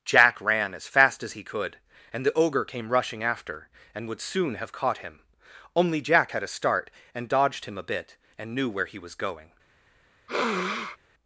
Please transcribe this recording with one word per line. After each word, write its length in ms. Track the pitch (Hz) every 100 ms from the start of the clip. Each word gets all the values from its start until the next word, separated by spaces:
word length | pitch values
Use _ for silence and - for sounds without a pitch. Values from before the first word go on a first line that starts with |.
Jack 380 | - 131 120 -
ran 320 | 101 110 101
as 140 | 90 -
fast 340 | 139 135 -
as 100 | 113
he 100 | 110
could, 340 | 95 107 90 - _ - -
and 140 | 117
the 80 | 131
ogre 320 | 160 165 135
came 240 | 107 127 110
rushing 340 | 123 123 110
after, 460 | 117 117 - 78 - - -
and 140 | 107 110
would 140 | 110
soon 340 | - 190 165 104
have 160 | 110
caught 280 | - 131 110
him 220 | 87 76 _ _ - - - 170
only 260 | 180 156
Jack 300 | 131 165 131
had 140 | 117
a 40 | 98
start 440 | - 135 98 - - -
and 160 | 120 120
dodged 360 | 135 139 -
him 120 | - 98
a 60 |
bit 340 | 90 101 - - _ -
and 160 | 110
knew 140 | 123 131
where 180 | 98 92
he 120 | 101
was 160 | 87
going. 380 | - 104 80 78 _ _ _ _ _ _ _ - - 240 190 185 226 220 - _ _